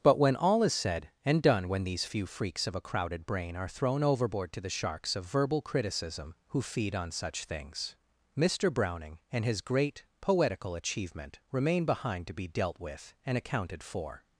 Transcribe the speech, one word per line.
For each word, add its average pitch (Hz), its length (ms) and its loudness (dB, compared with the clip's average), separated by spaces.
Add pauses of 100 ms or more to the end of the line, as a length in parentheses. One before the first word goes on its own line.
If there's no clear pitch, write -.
But 139 140 10
when 135 180 6
all 202 280 4
is 180 100 4
said 85 360 -2 (160)
and 151 160 4
done 104 260 6
when 95 160 0
these 90 220 -2
few 101 240 -2
freaks - 400 -4
of 90 80 -6
a 90 60 -4
crowded 87 440 -4
brain 85 300 -4
are 92 120 -4
thrown 139 360 0
overboard 113 500 2
to 98 80 -8
the 92 80 -6
sharks - 460 -4
of 92 100 -4
verbal 139 380 0
criticism 85 720 -4 (140)
who 139 120 0
feed 107 340 -2
on 87 160 -4
such - 360 -6
things 76 500 -8 (380)
Mister 180 360 2
Browning 87 500 -2 (120)
and 120 140 0
his 110 160 0
great 139 420 0 (160)
poetical 131 540 2
achievement 82 640 -6 (120)
remain 160 360 2
behind 101 400 -2
to - 80 -10
be 95 120 -6
dealt 90 320 -2
with 76 360 -10 (100)
and 123 140 0
accounted 92 440 -4
for. - 440 -8 (140)